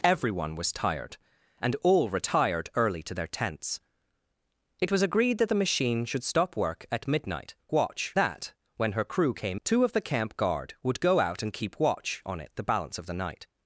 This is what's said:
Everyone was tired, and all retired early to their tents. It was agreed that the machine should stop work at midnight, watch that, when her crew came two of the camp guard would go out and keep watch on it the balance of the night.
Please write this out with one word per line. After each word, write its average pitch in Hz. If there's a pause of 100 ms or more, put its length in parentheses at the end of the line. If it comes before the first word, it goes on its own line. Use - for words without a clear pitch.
Everyone 101
was 85
tired, 78 (440)
and 123
all 175
retired 92
early 101
to -
their 87
tents. - (1000)
It 180
was 190
agreed 220
that 220
the 202
machine 120
should 123
stop -
work 85
at -
midnight, 135 (180)
watch -
that, 139 (220)
when 110
her 107
crew 156
came 95
two 247
of 240
the 214
camp 113
guard 80
would 123
go 180
out 90
and 107
keep -
watch -
on 92
it 73
the 104
balance 95
of 87
the 90
night. 90 (200)